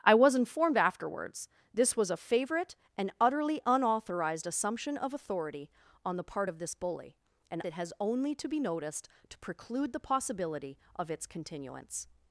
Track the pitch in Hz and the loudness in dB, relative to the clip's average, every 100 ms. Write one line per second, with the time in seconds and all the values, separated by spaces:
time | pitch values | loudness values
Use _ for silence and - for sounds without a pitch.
0 | - 226 269 262 233 - 330 226 175 - | 8 10 8 6 0 2 2 4 4 2
1 | 160 - 82 - - _ _ 214 254 - | -8 -6 -8 -10 -16 _ _ 2 2 2
2 | 190 170 - 240 262 320 359 - _ - | 0 -2 0 0 2 -2 -4 -12 _ -6
3 | 196 - 240 294 302 311 - 262 247 220 | -6 4 4 4 0 0 2 4 4 0
4 | - 175 160 160 175 - 208 226 285 285 | -2 -2 -2 -2 -4 -2 -2 -2 -6 -4
5 | 269 277 - 190 151 147 147 _ - _ | -4 -6 -4 -4 -4 -8 -14 _ -20 _
6 | 185 180 165 202 196 165 170 - 180 156 | -6 -4 -4 -2 -2 -4 -10 -6 -6 -6
7 | 127 _ _ _ _ 165 175 165 170 - | -12 _ _ _ _ -6 -6 -6 -8 -4
8 | 208 247 285 294 294 302 240 165 147 - | -2 0 -2 -4 -4 -2 -2 -2 -4 -8
9 | - _ _ - - 175 - 247 294 302 | -14 _ _ -14 -12 -12 -6 -4 -4 -6
10 | - 262 - 202 170 147 139 139 _ - | -2 -2 -2 -4 -4 -4 -8 -14 _ -8
11 | 165 156 - 170 156 156 135 135 - - | -6 -6 -8 -10 -10 -10 -10 -12 -12 -12
12 | - - _ | -12 -20 _